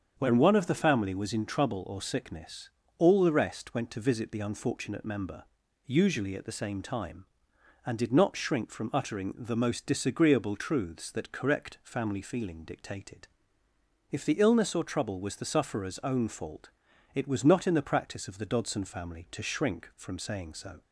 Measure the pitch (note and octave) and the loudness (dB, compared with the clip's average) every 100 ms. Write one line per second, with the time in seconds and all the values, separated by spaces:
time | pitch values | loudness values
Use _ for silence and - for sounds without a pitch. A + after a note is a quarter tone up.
0 | _ _ C3+ A#2+ E3 G#3+ F3 D3+ D#3+ C3 | _ _ 4 8 8 6 2 2 4 4
1 | G2 F#2+ G#2 A2 G#2+ - C3+ G2 F2+ G2 | 2 -2 -2 -2 -2 0 0 0 -6 -8
2 | - C3 - E2 D#2 - - _ _ _ | -4 -6 -6 -14 -12 -18 -18 _ _ _
3 | F3 G3 F3 D3 F#2+ - - A#2+ - - | 6 8 6 4 2 -2 -6 -6 -4 -2
4 | A2+ A2 G#2+ G#2+ G#2 G#2+ B2+ - - G#2 | 0 0 -2 -4 -6 -4 -4 -4 -8 -6
5 | A2 G#2 F#2 - - _ _ _ - C3+ | -6 -6 -6 -8 -18 _ _ _ 0 4
6 | G3 C3+ G2 F#2+ - - G#2 G2+ - B2 | 4 2 -4 -6 -8 -6 -6 -6 -6 -6
7 | F2 F2+ - _ _ _ _ _ - A2+ | -6 -12 -20 _ _ _ _ _ -8 -4
8 | A#2 C3 G3 - - C#3 G#2 - A2+ C#3 | 4 6 4 2 -2 -2 -4 -6 -2 -2
9 | - G#2 G2 - A2+ A2+ A#2+ A2+ - C3 | -2 -6 -6 -6 -4 0 0 -2 -4 -2
10 | C#3 A2+ D#3+ B2+ G#2 G#2 - D3 F2 E2 | -2 4 6 6 2 -6 -2 -2 -2 -8
11 | - A2+ - - B2+ D3 - - - B2+ | -10 -10 -10 -4 -2 -2 -4 -20 -10 -4
12 | A2 G2 - B2 G#2 E2 D#2+ F#2+ - G2 | -4 -4 -6 -6 -6 -10 -14 -14 -10 -10
13 | - - - _ _ _ _ _ _ _ | -12 -20 -20 _ _ _ _ _ _ _
14 | _ C#3 - D#3 G#3 A#3 G3 - - - | _ -4 0 4 6 6 2 -2 -2 -2
15 | A2 F#2+ G2+ - - D#3 C3+ A2+ F#2+ - | -2 -4 -6 -6 -2 0 0 -4 -6 -6
16 | C#3 C3 A2 - D#2+ D2+ - _ _ _ | -2 0 0 -4 -10 -12 -18 _ _ _
17 | _ C#3 C#3 B2+ C#3 F3+ - D#3+ - C#3+ | _ -6 -2 4 6 6 6 0 2 -2
18 | - A2 - F#2+ G2+ A#2+ - G#2+ F#2+ F#2+ | -2 -12 -12 -10 -2 -2 -2 -6 -6 -8
19 | E2+ E2 E2 - - - C#3+ E2 - _ | -10 -12 -12 -8 -6 -2 -2 -2 -10 _
20 | - - - G2+ E2+ - F#2+ E2+ _ | -10 -8 -6 -8 -8 -12 -14 -18 _